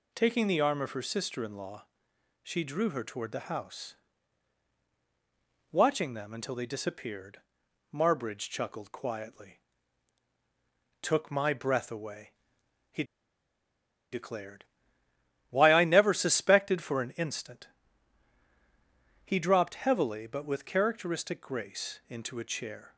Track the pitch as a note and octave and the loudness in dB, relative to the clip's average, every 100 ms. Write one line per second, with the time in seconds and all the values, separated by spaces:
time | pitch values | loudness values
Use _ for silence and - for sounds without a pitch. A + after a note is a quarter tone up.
0 | _ - A#3 A#3 G#3+ E3 D3 D3 C3+ C3+ | _ 0 0 2 0 2 2 0 -4 -6
1 | A#2+ G3+ F3 - A2 G2+ F#2+ G#2 - _ | -4 -4 -4 -6 -8 -8 -12 -14 -20 _
2 | _ _ _ _ - F3 D#3 D3 A3 C#3 | _ _ _ _ -8 -6 -4 -4 -2 -4
3 | A2 C3 A2+ C3 - A#2+ F#2+ - - - | -8 -8 -6 -8 -6 -8 -8 -14 -16 -18
4 | _ _ _ _ _ _ _ _ _ _ | _ _ _ _ _ _ _ _ _ _
5 | _ _ _ _ _ _ _ D#3 B3+ C4+ | _ _ _ _ _ _ _ 4 4 4
6 | D3+ A2+ G#2 A2+ A2+ A#2+ A#2+ C3+ F3 - | -6 -6 -10 -10 -6 -6 -6 -4 -4 -6
7 | A#2+ G2+ G2 - _ _ _ _ _ D3 | -10 -10 -12 -20 _ _ _ _ _ 0
8 | E3+ D3+ A#2 G#2 - - A2+ A2 G2+ - | 2 2 -2 -6 -8 -6 -6 -8 -14 -8
9 | B2+ A2 A2 - G2 _ _ _ _ _ | -6 -6 -10 -16 -20 _ _ _ _ _
10 | _ _ _ _ _ _ _ _ _ _ | _ _ _ _ _ _ _ _ _ _
11 | - D#3 - C#3+ D3 C3+ C3+ B2+ - A2 | -2 -2 -2 -2 -2 -2 0 -2 -2 -10
12 | G#2+ G#2 G#2 _ _ _ _ _ _ - | -10 -14 -20 _ _ _ _ _ _ -8
13 | C#3+ _ _ _ _ _ _ _ _ _ | -8 _ _ _ _ _ _ _ _ _
14 | _ A#2+ - A2 G2 G2+ - _ _ _ | _ -12 -10 -12 -12 -18 -20 _ _ _
15 | _ _ _ _ _ B2 D#3 D#3+ E3+ F3 | _ _ _ _ _ 8 10 10 10 8
16 | G#3 F3 E3+ - - G3 G3 F3+ - C3+ | 8 2 4 4 8 6 6 -2 0 -2
17 | B2 D3+ D#3+ - - B2 - _ _ _ | -2 -4 -4 -4 -10 -18 -20 _ _ _
18 | _ _ _ _ _ _ _ _ _ _ | _ _ _ _ _ _ _ _ _ _
19 | _ _ - F#3+ E3 F#3+ F3 - C4 A3+ | _ _ -4 -2 4 4 4 0 0 2
20 | C3 G#2+ A2+ C#3 D3 C#3 - F#3+ G#3+ A3 | 0 -2 -6 -8 -4 -6 0 0 2 -2
21 | F3 E3 - E3 - B2+ G2 - - - | -6 -6 -6 -10 -6 -8 -6 -10 -10 -12
22 | _ A#2+ A2+ A#2+ A2+ - A2+ G#2 A2 | _ -10 -8 -10 -8 -8 -8 -12 -16